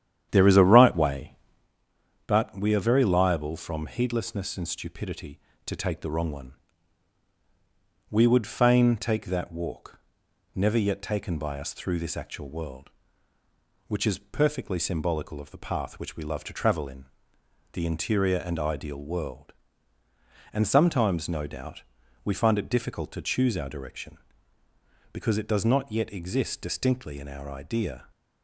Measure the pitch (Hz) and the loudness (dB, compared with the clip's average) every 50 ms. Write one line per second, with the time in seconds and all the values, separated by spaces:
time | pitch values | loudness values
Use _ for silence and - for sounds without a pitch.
0 | _ _ _ _ _ _ - 98 95 101 95 98 92 92 107 120 127 - - 85 | _ _ _ _ _ _ 6 8 8 10 10 10 10 10 10 10 10 8 6 2
1 | 78 71 69 69 65 - - _ _ _ _ _ _ _ _ _ _ _ _ _ | 0 0 0 -4 -10 -14 -18 _ _ _ _ _ _ _ _ _ _ _ _ _
2 | _ _ _ _ _ - 107 107 113 - - 95 101 107 104 104 92 113 123 139 | _ _ _ _ _ 0 2 2 2 0 -6 -2 0 2 2 2 2 2 4 4
3 | 131 101 90 90 95 92 87 78 73 76 80 - - - 82 78 78 76 - - | 4 4 4 4 4 4 2 0 -2 -6 -8 -8 -6 -6 -4 -4 -4 -6 -2 -4
4 | 123 120 120 117 107 - - 101 92 - - 95 87 - - - - 85 _ - | -2 -2 -2 -4 -4 -4 -8 -8 -8 -6 -6 -6 -6 -6 -6 -8 -10 -12 _ -8
5 | 104 95 87 - - 73 71 _ _ _ _ _ _ - 95 - - 95 82 - | -8 -8 -8 -10 -10 -14 -14 _ _ _ _ _ _ -10 -8 -4 -2 -4 -4 -4
6 | - 80 76 82 85 80 73 69 65 64 67 _ _ _ _ _ _ _ _ _ | -4 -4 -2 -2 -2 -2 -4 -8 -12 -16 -18 _ _ _ _ _ _ _ _ _
7 | _ _ _ _ _ _ _ _ _ _ _ _ _ _ _ _ _ _ _ _ | _ _ _ _ _ _ _ _ _ _ _ _ _ _ _ _ _ _ _ _
8 | _ _ 107 107 117 117 120 123 110 - - - 123 123 123 123 123 120 120 110 | _ _ 4 4 6 6 6 4 2 0 0 4 6 6 6 6 6 4 2 2
9 | - - 110 110 - 95 90 90 82 - 82 82 87 76 - - _ - - _ | 0 -2 -2 -2 -2 -2 -4 -4 -4 -6 -6 -6 -6 -6 -6 -10 _ -20 -20 _
10 | _ _ _ _ _ _ _ _ _ _ _ 95 98 107 107 117 101 101 92 - | _ _ _ _ _ _ _ _ _ _ _ 0 0 2 2 2 0 0 -2 -4
11 | - - 107 101 - - 85 76 78 73 71 71 73 - - - - 98 90 85 | -4 -6 -6 -4 -2 -4 -4 -4 -4 -6 -6 -6 -8 -10 -12 -8 -4 -4 -2 -2
12 | 82 78 - 76 67 - - - 73 67 71 82 80 71 65 65 69 - _ _ | -4 -4 -6 -8 -8 -10 -12 -12 -12 -10 -8 -8 -8 -8 -10 -14 -18 -20 _ _
13 | _ _ _ _ _ _ _ _ _ _ _ _ _ _ _ _ _ _ 107 - | _ _ _ _ _ _ _ _ _ _ _ _ _ _ _ _ _ _ -4 -2
14 | - 110 92 - _ _ - - 147 147 - - - - 95 87 - - 90 80 | 0 -2 -2 -2 _ _ -2 0 0 0 0 -4 -6 -4 -4 -4 -2 -2 -2 -2
15 | 78 87 82 78 73 - 78 71 71 - - 80 - - 92 78 69 67 - - | 0 0 -2 -2 -4 -8 -10 -12 -12 -14 -16 -16 -8 -4 -4 -4 -4 -6 -8 -12
16 | 80 - - 85 78 76 78 73 - - - - - 113 95 78 76 69 67 67 | -12 -10 -8 -8 -6 -6 -6 -6 -6 -10 -12 0 0 2 2 2 -4 -8 -10 -14
17 | 67 - _ _ _ _ _ _ _ _ _ _ _ _ - - 85 82 82 80 | -16 -20 _ _ _ _ _ _ _ _ _ _ _ _ -6 -4 -2 -2 -2 -2
18 | - - 110 101 95 95 92 85 - 87 87 80 76 78 78 71 - 76 71 71 | -2 0 0 2 2 2 0 0 -2 -4 -4 -2 -2 -2 -2 -4 -6 -8 -8 -10
19 | 71 71 87 87 78 69 64 - - - _ _ _ _ _ _ _ _ _ _ | -8 -6 -4 -4 -4 -6 -8 -12 -18 -20 _ _ _ _ _ _ _ _ _ _
20 | _ _ _ _ _ _ _ - - - - 107 107 - - 139 170 175 - 131 | _ _ _ _ _ _ _ -20 -20 -6 -2 -2 0 4 4 4 4 4 2 2
21 | 113 101 90 82 - - 85 76 76 76 - 65 65 76 80 - - _ _ _ | 0 2 0 -2 -2 -4 -4 -4 -4 -6 -8 -10 -10 -12 -14 -14 -20 _ _ _
22 | _ _ _ _ _ 104 98 - - 110 107 104 92 - - 127 - 117 - - | _ _ _ _ _ -4 -2 2 2 2 2 2 0 0 -2 -2 -2 -4 -6 -6
23 | 78 - - 90 80 - - - 131 127 104 87 71 69 71 71 65 65 _ - | -8 -6 -8 -8 -6 -4 0 0 0 0 0 -2 -6 -6 -8 -8 -10 -10 _ -14
24 | - - - - _ _ _ _ _ _ _ _ _ _ _ _ _ _ _ _ | -16 -16 -18 -20 _ _ _ _ _ _ _ _ _ _ _ _ _ _ _ _
25 | _ _ - 104 - 117 104 107 104 - 110 101 92 113 123 135 131 - 107 113 | _ _ -12 -4 -2 0 0 0 0 0 0 2 4 2 2 2 0 -2 -4 -4
26 | 107 - 104 95 85 90 101 135 127 - - - - 90 - - - 127 127 127 | -4 -4 -6 -8 -6 -2 -2 -2 -2 -2 -6 -8 -8 -8 -6 -2 0 0 0 0
27 | - 78 71 71 71 69 69 69 69 71 69 67 71 - 113 117 107 78 65 64 | -4 -10 -10 -10 -10 -10 -10 -10 -10 -10 -10 -10 -8 -4 -2 -2 -2 -2 -6 -10
28 | - - _ _ _ _ _ _ | -16 -20 _ _ _ _ _ _